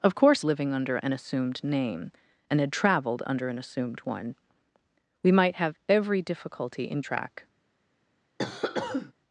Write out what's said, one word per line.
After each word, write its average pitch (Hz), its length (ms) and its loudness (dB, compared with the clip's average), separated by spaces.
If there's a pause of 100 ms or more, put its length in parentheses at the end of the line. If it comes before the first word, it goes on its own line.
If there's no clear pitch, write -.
Of 196 120 4
course 277 300 6
living 143 300 0
under 131 240 0
an 135 160 -2
assumed 127 500 -2
name, 123 480 -2 (400)
and 147 80 4
had 143 140 0
traveled 143 540 0
under 127 220 -2
an 120 100 -6
assumed 123 420 -6
one; 113 340 -6 (880)
we 185 80 8
might 185 240 6
have 160 220 -2 (120)
every 202 320 4
difficulty - 720 -8
in 143 120 -2
track. - 420 -8 (1900)